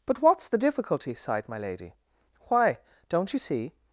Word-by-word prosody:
"But 265 - -1
what's 330 +2 +6
the 230 - +2
difficulty?" 250 - -1
sighed 105 -2 -4
my 115 -2 -9
Lady. 90 -4 -9 0.5
"Why, 240 -1 +4 0.3
don't 175 +6 0
you 275 - +1
see? 130 - -1
195 Hz, 170 wpm, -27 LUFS, -, 0.5 s, what's